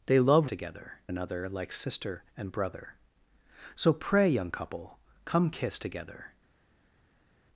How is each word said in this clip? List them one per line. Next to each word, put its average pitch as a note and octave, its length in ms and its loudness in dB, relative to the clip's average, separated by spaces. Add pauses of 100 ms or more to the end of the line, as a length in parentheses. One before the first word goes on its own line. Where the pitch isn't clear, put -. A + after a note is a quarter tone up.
They C3+ 120 6
love C#3+ 280 6
together F2 600 -10
another F2+ 420 -4
like F#2+ 240 -6
sister - 500 -6 (140)
and G2 140 -6
brother. - 440 -4 (800)
So - 180 4
pray, G3 360 4
young F#2+ 220 2
couple, - 480 -10 (260)
come E3+ 240 2
kiss B2 300 -4
together!" E2+ 560 -10 (1200)